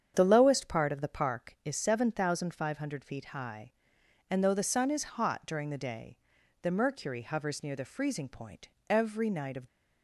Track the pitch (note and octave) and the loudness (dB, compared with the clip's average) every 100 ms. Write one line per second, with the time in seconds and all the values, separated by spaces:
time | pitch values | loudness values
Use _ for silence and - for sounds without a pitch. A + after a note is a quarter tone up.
0 | _ - F#3 A3 C4+ B3+ - E3+ D3 C#3 | _ 4 8 10 10 6 0 0 0 0
1 | D3 - C#3 A#2 - _ - - - A3 | -4 -2 -2 -2 -10 _ -8 -2 0 2
2 | A#3+ G3+ F3+ F3 F3 - D#3 D3 D3+ C#3+ | 2 2 0 0 -4 -4 -4 -4 -8 -8
3 | - C#3 - C#3+ B2 G#2+ A#2 _ _ _ | -8 -10 -10 -10 -8 -10 -16 _ _ _
4 | _ _ _ F#3+ F#3+ G3 F#3+ B3 C4 D4 | _ _ _ 2 2 2 0 0 0 -2
5 | - - G#3 B2 - D#3 D3 C#3+ C3 A2+ | -6 -2 -2 -2 -6 -6 -4 -6 -6 -8
6 | A#2+ - _ _ _ _ F3 F#3 B3+ C4+ | -12 -20 _ _ _ _ -2 0 0 -2
7 | D3 A#2+ A#2 D#3 D3 C#3 D3 C#3 B2+ - | -8 -6 -4 -4 -4 -6 -6 -8 -8 -4
8 | C#4 A3 C3+ - A2+ - - _ _ G#3+ | -4 -4 -8 -12 -16 -16 -20 _ _ 2
9 | A3+ G#3+ A3+ F3 C#3 C3 B2+ _ _ _ | 2 -2 -2 -2 -4 -8 -12 _ _ _